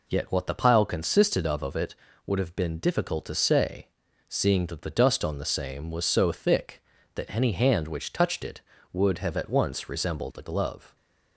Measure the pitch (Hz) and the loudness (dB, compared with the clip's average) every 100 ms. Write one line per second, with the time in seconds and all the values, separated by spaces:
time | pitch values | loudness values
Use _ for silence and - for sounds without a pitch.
0 | _ 92 - 92 - - 123 117 104 82 | _ -2 0 -2 -2 2 6 6 4 -2
1 | - 202 208 - 78 73 71 82 87 - | 2 4 4 2 0 -2 -2 -2 -4 -6
2 | - _ - 95 87 92 87 82 175 139 | -20 _ -4 -2 -2 -2 -2 0 -2 -2
3 | 95 80 - 87 - 147 90 - - _ | -2 -4 -4 -4 2 2 2 -4 -18 _
4 | _ _ _ - 101 98 87 82 80 - | _ _ _ 0 2 2 0 -4 -4 2
5 | 127 - 82 71 76 - 67 71 80 82 | 4 4 -2 -4 -4 -4 -4 -6 -6 -4
6 | - - 90 - - 131 - - _ _ | 0 2 2 2 0 0 0 -20 _ _
7 | _ - - - 123 87 131 101 78 76 | _ -10 -4 0 0 2 2 2 0 -6
8 | - - 175 - 57 - _ - _ 87 | -8 -2 -2 -2 -8 -12 _ -20 _ 2
9 | 98 90 92 80 - 131 80 - - 69 | 2 2 -2 -4 0 0 0 -4 -8 -4
10 | 90 78 67 - - 87 80 - - _ | -4 -4 -6 -10 -4 -2 -2 -6 -20 _
11 | _ _ _ | _ _ _